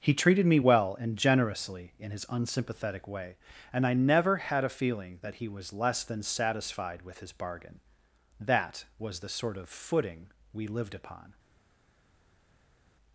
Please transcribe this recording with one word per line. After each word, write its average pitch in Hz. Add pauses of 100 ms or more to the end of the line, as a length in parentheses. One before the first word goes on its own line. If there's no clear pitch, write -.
He 143
treated 185
me 160
well 117
and 117
generously 101
in 104
his 104
unsympathetic 117
way, 92 (380)
and 127
I 123
never 160
had 143
a 135
feeling 101
that 104
he 113
was 98
less 117
than 107
satisfied 101
with 90
his 90
bargain 87 (600)
that 101 (120)
was 104
the -
sort 104
of 92
footing 92 (260)
we 107
lived 107
upon. - (1800)